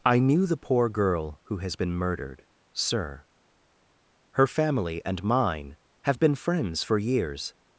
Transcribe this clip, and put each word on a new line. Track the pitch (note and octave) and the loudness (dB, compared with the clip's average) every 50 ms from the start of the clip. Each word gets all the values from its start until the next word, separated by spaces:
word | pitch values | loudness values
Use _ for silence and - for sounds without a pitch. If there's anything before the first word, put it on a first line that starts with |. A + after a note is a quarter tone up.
| _ | _
I | B2 B2 B2 | 4 4 6
knew | C3 C3+ C#3+ F3 G3 | 6 6 4 4 4
the | F3 E3 | 2 0
poor | - - - C3 B2 A#2+ A#2 | -4 0 0 2 2 2 0
girl | G#2 G#2+ G2+ F#2+ F2+ E2 D#2 D#2 D2 _ _ | 0 2 2 2 2 0 -4 -6 -10 _ _
who | - A2 | -8 -8
has | F2 F#2 F#2 - | -6 -6 -8 -4
been | - F#2 F2 | -4 -2 -2
murdered." | F2 F2 F2+ F2+ F2 - C2 C2+ C2+ - _ _ _ _ _ _ | -2 -2 -2 -2 -2 -4 -6 -12 -12 -18 _ _ _ _ _ _
"Sir!" | _ - - - C#3 A2 E2+ D2 C#2 C#2+ - _ _ _ _ _ _ _ _ _ _ _ _ _ _ _ _ _ _ _ _ _ | _ -6 -4 -2 -2 -4 -4 -6 -10 -14 -18 _ _ _ _ _ _ _ _ _ _ _ _ _ _ _ _ _ _ _ _ _
"Her | _ - C3+ | _ 2 2
family | C3 - - D#3 D#3 C#3+ A#2+ F#2 E2+ E2 E2 - | 2 2 0 0 2 0 0 0 -2 -4 -6 -4
and | - F#2+ F2 | -4 -4 -2
mine | F2+ G#2 A#2+ C3 B2 F#2 D#2+ D#2 C#2+ C#2+ D2 _ _ _ _ _ - | 0 0 2 2 2 0 -2 -4 -8 -12 -16 _ _ _ _ _ -4
have | C#3+ C3+ | -4 0
been | - E3 D3+ C#3+ | 2 2 2 2
friends | - - - F3 F3 B2 F2+ E2 - | 0 -2 -2 -2 -2 -2 -4 -4 -6
for | - - A2+ | -2 0 0
years. | G#2 G#2 A#2 C3 A#2+ F2+ D2+ C#2+ C#2+ - - _ _ _ _ _ | 0 0 0 0 0 -2 -2 -6 -8 -12 -14 _ _ _ _ _